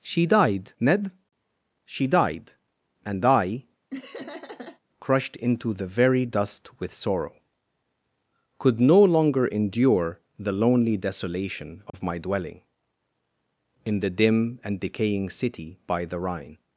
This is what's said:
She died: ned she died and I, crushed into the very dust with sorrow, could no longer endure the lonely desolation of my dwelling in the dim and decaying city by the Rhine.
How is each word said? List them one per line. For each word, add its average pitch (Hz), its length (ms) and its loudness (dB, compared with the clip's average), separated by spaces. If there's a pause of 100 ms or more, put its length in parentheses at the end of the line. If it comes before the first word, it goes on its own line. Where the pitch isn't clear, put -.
She - 240 0
died: 139 540 2
ned 190 320 2 (720)
she - 220 -4
died 110 460 0 (520)
and 98 200 -4
I, 117 400 2 (1300)
crushed - 360 -2
into 120 380 0
the 95 120 -4
very 127 400 2
dust - 560 -4
with 92 120 -8
sorrow, 90 420 -4 (1200)
could 117 220 2
no 147 220 8
longer 156 440 4
endure 104 760 0 (180)
the 101 140 -4
lonely 113 440 2
desolation 92 920 -6
of - 160 -12
my 87 160 -2
dwelling 85 420 -6 (1200)
in 107 160 -2
the 98 100 0
dim 113 520 2
and 101 160 -6
decaying 98 500 -2
city 95 480 -8 (100)
by 87 180 -2
the 85 140 -8
Rhine. 85 400 -8 (180)